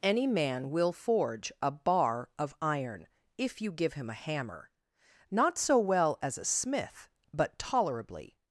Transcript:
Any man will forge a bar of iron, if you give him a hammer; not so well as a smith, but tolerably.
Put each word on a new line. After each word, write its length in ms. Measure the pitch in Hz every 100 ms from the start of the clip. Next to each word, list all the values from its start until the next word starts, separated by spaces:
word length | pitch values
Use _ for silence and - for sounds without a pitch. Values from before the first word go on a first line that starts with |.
Any 220 | 196 220
man 460 | 269 202 143 127 135
will 200 | 160 175
forge 600 | 170 - 226 127 113 - -
a 80 | 143
bar 600 | 143 - 185 127 117 123 -
of 160 | 147 -
iron, 460 | 160 147 127 98 - _ _ -
if 240 | 254 -
you 100 | 214
give 220 | 160 165
him 160 | 147 117
a 40 |
hammer; 580 | 110 160 151 117 82 - _ _ _ _ _ _
not 280 | 202 311 -
so 200 | - 262
well 400 | 196 185 160 135
as 160 | 139 -
a 80 |
smith, 640 | - - 254 269 - - - _ _
but 260 | 147 156 -
tolerably. 760 | - 262 175 117 107 80 58 _ _